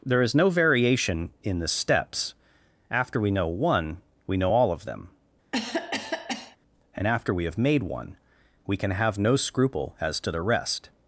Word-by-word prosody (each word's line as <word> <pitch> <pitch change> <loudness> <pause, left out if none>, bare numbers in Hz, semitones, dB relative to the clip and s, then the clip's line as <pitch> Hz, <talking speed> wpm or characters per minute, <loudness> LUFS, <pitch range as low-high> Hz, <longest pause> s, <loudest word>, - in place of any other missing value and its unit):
There 125 -1 +3
is 115 - +1
no 170 +7 +6
variation 120 - +3
in 95 -5 -3
the 80 - -4
steps. - - +1 0.6
After 125 0 0
we 105 - +2
know 95 -3 0
one 85 0 0 0.2
we 95 - -2
know 95 0 +2
all 120 -2 +5
of 80 - -8
them; - - -11 1.8
and 95 - -4
after 115 -2 +1
we 85 -2 -2
have 85 +5 -6
made 140 +4 +3
one, - - -9 0.5
we 100 - -1
can 100 +1 -3
have 105 +1 0
no 110 +6 +4
scruple 130 0 -1
as - - -2
to - - -4
the - - -4
rest. - - -1
105 Hz, 170 wpm, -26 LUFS, 90-125 Hz, 1.8 s, no